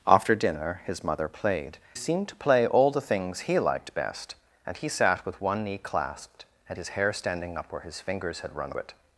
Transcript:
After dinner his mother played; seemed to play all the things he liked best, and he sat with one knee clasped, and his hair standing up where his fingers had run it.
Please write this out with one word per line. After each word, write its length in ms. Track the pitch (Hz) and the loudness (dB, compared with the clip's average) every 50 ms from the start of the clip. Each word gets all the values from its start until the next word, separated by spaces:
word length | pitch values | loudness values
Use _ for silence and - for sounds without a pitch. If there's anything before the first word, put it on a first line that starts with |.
| _ | _
After 260 | - 92 98 - - 110 | 8 8 8 8 4 2
dinner 460 | 104 - 95 80 76 76 82 90 - - | 4 4 0 0 0 -4 -4 -6 -6 -6
his 180 | - 92 - - | -8 -8 -4 -2
mother 240 | 82 78 - 80 | -2 -2 -2 -2
played; 500 | 76 - - - 107 95 82 71 69 - - _ _ _ | -6 -4 -2 0 0 0 0 -4 -8 -14 -18 _ _ _
seemed 360 | - - - 165 185 202 - | -8 -4 -2 -2 -2 -2 -6
to 60 | - | -10
play 300 | _ - 147 131 123 117 | _ 4 6 6 6 6
all 240 | - - 120 135 143 | 6 6 6 6 6
the 100 | 139 143 | 4 0
things 400 | - - 113 95 92 90 90 - | 0 0 0 0 0 -4 -6 -6
he 180 | - - 180 180 | -2 0 0 2
liked 340 | 104 76 69 69 - - _ | 2 2 0 -2 -6 -6 _
best, 420 | - 65 50 - - - - - _ _ _ _ _ _ | -4 -4 -4 -6 -10 -14 -14 -16 _ _ _ _ _ _
and 100 | - 90 | -10 -8
he 120 | - - 151 | -6 -6 -8
sat 360 | - - 98 92 90 - - | 0 2 4 4 4 2 -2
with 160 | 95 90 - | -10 -8 -4
one 220 | 98 95 98 107 107 | -4 -4 -2 -2 -4
knee 140 | 101 98 | -6 -8
clasped, 680 | 98 - - - 87 69 67 73 - - - _ - - _ _ _ _ | -8 -10 -4 -4 -2 -2 -4 -8 -12 -16 -20 _ -20 -20 _ _ _ _
and 120 | - 90 | -12 -10
his 140 | - 82 - | -10 -10 -8
hair 220 | - 101 101 104 | -4 0 0 0
standing 460 | 104 - - 101 90 87 87 87 85 80 | -2 -2 -4 -4 -4 -4 -6 -6 -8 -8
up 140 | 78 - | -8 -8
where 100 | 82 80 | -10 -10
his 180 | - 85 - - | -10 -10 -14 -10
fingers 400 | - - 95 98 92 85 82 - | -8 -6 -6 -4 -4 -6 -6 -6
had 160 | - - 71 | -10 -10 -8
run 160 | 76 71 69 67 | -8 -8 -6 -6
it. 160 | - - - - _ _ _ _ | -8 -8 -8 -14 _ _ _ _